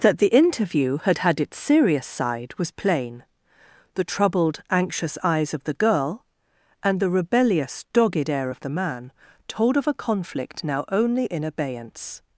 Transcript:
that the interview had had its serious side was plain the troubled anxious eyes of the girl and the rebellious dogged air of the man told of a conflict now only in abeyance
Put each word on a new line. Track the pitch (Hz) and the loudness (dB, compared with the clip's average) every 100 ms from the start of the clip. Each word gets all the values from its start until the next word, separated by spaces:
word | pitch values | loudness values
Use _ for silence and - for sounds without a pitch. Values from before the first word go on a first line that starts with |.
that | 220 - | 4 4
the | 202 | 4
interview | 254 339 - 196 160 131 139 | 6 4 2 -2 0 0 0
had | - 170 | 0 2
had | 180 156 | 2 0
its | 147 - | -4 -6
serious | - 302 233 147 - | 2 4 4 2 -2
side | - 123 117 123 - | -4 -4 -4 -8 -6
was | 170 | -6
plain | - 196 160 123 120 - _ _ _ - - _ | -2 0 0 -2 -12 -20 _ _ _ -20 -20 _
the | - | -6
troubled | 175 - 202 180 160 151 - | -6 0 2 2 0 -2 -2
anxious | 180 185 - 160 - | 0 0 -4 -6 -2
eyes | - 156 151 | 0 0 0
of | 147 | -4
the | - | -6
girl | 143 220 170 139 220 _ _ _ _ _ _ | 0 2 2 -2 -6 _ _ _ _ _ _
and | 196 190 | -2 0
the | 190 | 2
rebellious | 185 170 240 254 175 139 - - | 0 2 2 4 2 -2 -10 0
dogged | 233 226 170 139 | 2 4 2 0
air | 139 131 | -2 -2
of | 127 | -6
the | 135 | -6
man | 156 185 123 127 _ - _ - | -4 -4 -6 -12 _ -20 _ -14
told | - 233 | 0 2
of | 269 294 | 2 0
a | |
conflict | 277 - 208 175 - 127 - | -4 -2 -2 -2 -6 -6 -6
now | 151 139 - | -4 -4 -2
only | 196 233 240 | 0 0 0
in | 254 160 | -2 -2
abeyance | 156 - 143 120 117 - - - _ | -4 -4 -4 -6 -10 -14 -16 -16 _